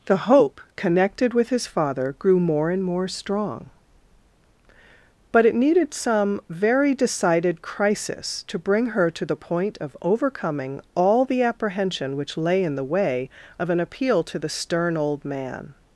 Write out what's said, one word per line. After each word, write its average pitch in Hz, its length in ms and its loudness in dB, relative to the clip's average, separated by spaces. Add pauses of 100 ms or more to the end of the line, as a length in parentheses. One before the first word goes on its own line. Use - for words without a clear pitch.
The 190 120 2
hope 185 440 4 (140)
connected 196 580 0
with 240 160 0
his 247 180 -2
father 139 500 -2
grew 185 220 4
more 160 300 2
and 190 140 -2
more 180 240 -2
strong. 196 640 -6 (1600)
But 226 140 6
it 220 100 4
needed 302 380 2
some 202 560 0
very 240 440 2
decided 175 680 0
crisis - 880 -4
to 190 120 -6
bring 208 280 0
her 208 240 0
to 175 140 -6
the 156 100 -2
point 185 440 -4
of 143 220 -10
overcoming 170 800 -2 (140)
all 202 280 4
the 254 180 0
apprehension 190 760 -2
which 143 180 -6
lay 175 280 0
in 151 120 -2
the 135 80 -4
way 135 460 -2 (280)
of 170 120 -4
an 175 100 2
appeal 185 460 0
to - 140 -8
the 151 100 -6
stern 170 480 -2
old 147 260 -2
man. 135 520 -8 (200)